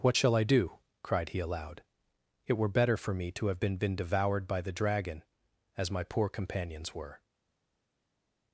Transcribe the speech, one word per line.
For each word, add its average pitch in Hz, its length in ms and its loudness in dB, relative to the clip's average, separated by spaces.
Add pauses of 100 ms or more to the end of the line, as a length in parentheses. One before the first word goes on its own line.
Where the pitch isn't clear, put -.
"What 127 140 6
shall 117 220 6
I 110 80 4
do?" 110 340 4 (240)
cried 85 280 0
he 95 100 -2
aloud. 80 420 -6 (640)
"It 131 60 0
were 107 160 2
better 120 280 4
for - 160 -4
me 90 200 -4
to - 140 -2
have 95 140 -2
been 98 180 0
been 98 200 0
devoured 98 500 0
by 92 140 -2
the 90 120 -6
dragon, 98 500 -2 (520)
as 90 160 -2
my 92 120 -2
poor 104 260 0
companions 85 640 -6
were." 73 300 -12 (1300)